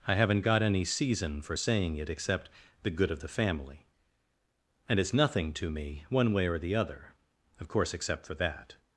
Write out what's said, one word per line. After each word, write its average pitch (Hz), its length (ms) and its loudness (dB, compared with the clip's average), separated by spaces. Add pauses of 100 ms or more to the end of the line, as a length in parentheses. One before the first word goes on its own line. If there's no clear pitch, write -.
I 98 80 2
haven't 104 260 4
got 110 200 4
any 101 220 2
season 87 580 -2
for 82 140 -6
saying 87 440 0
it 76 120 -6
except 82 400 -4 (320)
the 107 80 -2
good 87 220 2
of 76 80 -4
the 80 80 -10
family, 78 580 -2 (1000)
and 104 120 4
it's 87 140 0
nothing 98 400 2
to 85 160 -6
me, 76 400 -8
one 123 240 4
way 92 140 2
or 85 100 0
the 85 160 -2
other, - 400 -4 (460)
of 78 80 -10
course, 95 260 0
except - 320 -4
for - 100 -10
that. - 400 -2 (200)